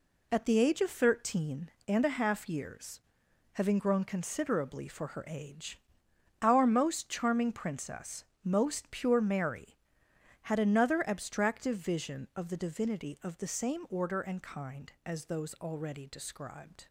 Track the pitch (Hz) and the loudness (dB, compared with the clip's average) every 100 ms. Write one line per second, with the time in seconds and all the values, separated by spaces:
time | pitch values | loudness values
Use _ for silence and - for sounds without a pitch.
0 | _ _ _ 226 - 220 262 320 370 - | _ _ _ -2 4 6 6 4 -2 4
1 | 240 226 - 175 151 135 170 _ - 208 | 4 4 -2 -2 -2 -6 -8 _ 0 2
2 | 294 254 214 208 - 156 92 - - - | 2 2 0 0 -2 -4 -4 -12 -16 -18
3 | _ _ _ _ _ - 196 202 196 196 | _ _ _ _ _ -2 2 2 4 2
4 | 190 185 170 - 294 190 135 139 139 - | 0 -4 -4 -4 0 0 0 -8 -12 -8
5 | 147 - - 160 143 147 - - _ _ | -8 -8 -10 -10 -10 -14 -14 -16 _ _
6 | _ _ _ _ 220 254 254 226 311 - | _ _ _ _ 6 8 8 6 4 0
7 | - - 233 233 240 - - 139 - - | -6 -2 2 2 0 -2 -6 -6 -8 -10
8 | - - - _ 185 190 285 - - - | -12 -14 -16 _ 0 2 2 -2 -10 -2
9 | 254 240 214 196 165 98 - _ _ _ | 4 4 4 0 0 -4 -14 _ _ _
10 | _ _ _ - - 214 214 214 247 330 | _ _ _ -20 -2 2 6 6 6 4
11 | - 196 - - 208 226 254 214 165 170 | 0 -4 -4 0 0 0 -4 -2 -2 -2
12 | - 135 135 - 175 180 175 151 233 202 | -4 -10 -10 -8 -6 -4 -4 -2 -2 -2
13 | 147 147 185 170 196 - 233 330 349 180 | -6 -8 -10 -8 -6 -4 -2 -4 -4 -2
14 | 180 190 - 185 - 147 135 139 147 _ | -2 -2 -4 -8 -8 -10 -10 -12 -16 _
15 | - 165 - 165 156 - 165 156 156 143 | -8 -8 -4 -4 -4 -8 -8 -6 -8 -8
16 | 139 139 - - 135 143 151 - - | -12 -12 -12 -10 -14 -14 -18 -20 -20